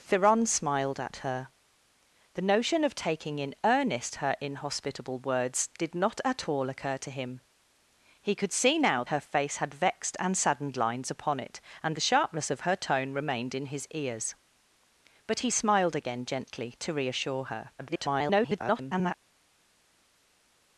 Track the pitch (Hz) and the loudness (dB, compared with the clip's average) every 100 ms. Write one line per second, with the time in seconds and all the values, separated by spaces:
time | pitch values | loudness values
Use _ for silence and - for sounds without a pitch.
0 | - 196 202 226 226 - 156 139 139 135 | 2 6 6 6 4 2 2 2 0 -2
1 | 127 - 139 127 131 _ _ _ _ _ | -6 -6 -4 -4 -6 _ _ _ _ _
2 | _ _ _ - 190 202 240 330 294 - | _ _ _ -4 4 4 4 2 2 0
3 | 175 160 156 147 139 - 214 262 262 123 | -2 -2 -4 -4 -4 0 4 4 2 -2
4 | - - 139 - 143 139 143 - 143 - | -4 -2 -2 -2 -4 -6 -6 -4 -6 -6
5 | 131 127 135 127 123 - - - 165 175 | -8 -6 0 0 0 -2 -4 -4 -4 0
6 | 202 - 262 262 - 143 131 131 143 135 | 0 0 -2 -2 -2 0 -2 -2 -4 -4
7 | - 135 127 127 _ _ _ _ _ _ | -6 -8 -8 -10 _ _ _ _ _ _
8 | _ _ - 208 196 - 247 320 247 131 | _ _ -2 0 0 4 4 6 4 4
9 | 123 147 - 151 143 - 143 143 185 - | 2 -2 0 0 0 -2 -4 2 0 0
10 | - - 185 185 165 143 143 127 113 123 | -8 -2 0 2 2 2 -2 0 0 0
11 | 127 139 - 135 117 - - - 156 156 | -6 -4 -2 -2 -4 -14 -18 -6 -4 -2
12 | - 262 320 160 - 139 175 190 - 135 | 2 4 2 -2 -2 -2 0 0 2 0
13 | 135 139 151 120 123 131 139 143 - 160 | 2 -2 0 -2 -2 -4 -6 -8 -6 -4
14 | 135 113 - - _ _ _ _ _ _ | -4 -4 -6 -8 _ _ _ _ _ _
15 | _ _ - 226 247 - 214 202 180 151 | _ _ -4 -2 0 2 4 4 4 0
16 | 127 123 123 135 - - 120 - - 147 | -4 -6 -4 -4 -4 -8 -8 -6 -4 -2
17 | 131 127 147 131 131 110 117 - 135 170 | -2 -2 -2 -4 -4 -8 -10 -14 -8 -4
18 | 147 139 147 202 143 202 - 226 131 185 | 0 0 4 2 2 0 0 0 0 0
19 | 180 - _ _ _ _ _ _ _ _ | 0 -2 _ _ _ _ _ _ _ _
20 | _ _ _ _ _ _ _ | _ _ _ _ _ _ _